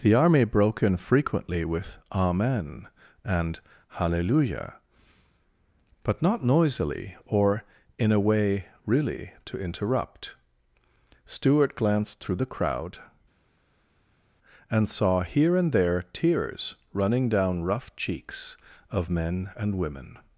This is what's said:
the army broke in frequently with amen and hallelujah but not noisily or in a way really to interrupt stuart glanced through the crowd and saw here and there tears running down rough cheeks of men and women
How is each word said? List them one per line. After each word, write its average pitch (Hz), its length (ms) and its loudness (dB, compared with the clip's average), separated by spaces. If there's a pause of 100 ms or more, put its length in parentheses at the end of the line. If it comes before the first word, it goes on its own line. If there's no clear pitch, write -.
the 110 140 6
army 147 300 6
broke 107 360 2
in 95 160 2
frequently 87 640 0
with 82 360 -6 (120)
amen 92 760 -2 (360)
and 82 360 -2 (400)
hallelujah 87 760 -2 (1300)
but - 200 0
not 202 200 0
noisily 120 720 0 (120)
or 101 360 2 (360)
in 110 120 2
a 107 80 4
way 101 460 2 (220)
really 107 460 -2 (120)
to - 140 -10
interrupt 101 760 -6 (920)
stuart 143 480 2
glanced 104 440 0
through 92 180 -4
the 127 160 -4
crowd 76 440 -4 (1700)
and 110 180 2
saw 92 320 2
here 151 340 2
and 175 160 2
there 90 300 2
tears - 760 -4 (180)
running 117 340 0
down 92 320 0
rough 95 340 -4
cheeks - 600 -8 (320)
of 87 220 -4
men 87 480 -2
and 104 220 -2
women 69 400 -8 (200)